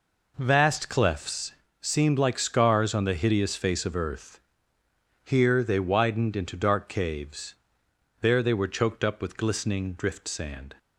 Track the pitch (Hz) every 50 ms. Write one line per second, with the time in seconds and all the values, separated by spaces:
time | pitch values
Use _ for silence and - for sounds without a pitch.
0 | _ _ _ _ _ _ _ - 131 120 139 143 147 156 147 - - - - 135
1 | 113 87 78 78 - - - - - - - _ _ _ _ _ - - - 151
2 | 151 151 147 131 139 127 123 - - - - 127 117 117 110 107 110 104 - 107
3 | 98 95 92 80 92 113 107 101 101 95 - - - 95 90 - - 92 80 90
4 | 82 78 67 - - - - _ _ _ _ _ _ _ _ _ _ _ _ _
5 | _ _ _ _ _ - 139 131 123 123 123 127 120 101 98 98 95 87 98 107
6 | 117 117 107 113 117 110 101 104 90 - - 87 104 104 101 101 - - - 104
7 | 90 82 78 73 73 76 - - - - - _ _ _ _ _ _ _ _ _
8 | _ _ _ _ - 113 120 127 117 120 117 98 98 95 - - 117 113 - _
9 | - 107 104 - 101 92 - - 113 110 104 - - 107 101 95 95 95 90 -
10 | - 98 - - _ - - - 82 73 69 67 69 69 - _ _ _ _